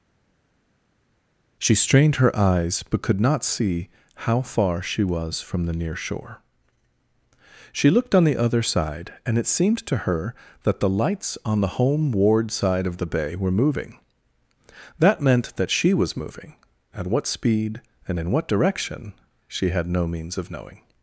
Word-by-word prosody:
She - - +4
strained 145 +1 +6
her 125 -1 +4
eyes, 90 -3 +1
but - - -2
could 95 - 0
not 130 +2 +2
see 90 -7 -1 0.3
how 115 +2 -1
far 95 -8 -1
she 105 - -2
was 85 -3 -2
from 90 -2 -4
the 85 - -3
near 80 -1 -5
shore. - - -8 1.3
She 145 - +4
looked 245 -3 +2
on 180 -3 +7
the 150 - +3
other 120 0 +1
side 85 -6 -2
and 115 -1 0
it 115 - -1
seemed 210 +6 +3
to 130 -9 -4
her 85 -3 -2 0.3
that - - -1
the 100 - +2
lights 150 - -1
on 105 -2 0
the 95 -2 -2
home 145 +3 +2
ward 110 +2 +3
side 95 -3 0
of 90 -1 -5
the 90 - -4
bay 85 +1 -3
were 95 0 -2
moving. 130 +9 -1 1.0
That 185 +2 +5
meant 125 -4 +2
that - - -2
she - - +3
was - - 0
moving, - - -11 0.4
at - - -7
what - - -1
speed 110 0 -1 0.3
and 90 -2 -3
in 85 +2 -4
what 155 +6 0
direction 170 - -1 0.3
she 95 - -2
had 85 -1 -2
no 90 -1 -1
means 85 +2 -7
of 90 - -6
knowing. - - -13
105 Hz, 170 wpm, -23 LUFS, 90-130 Hz, 1.3 s, on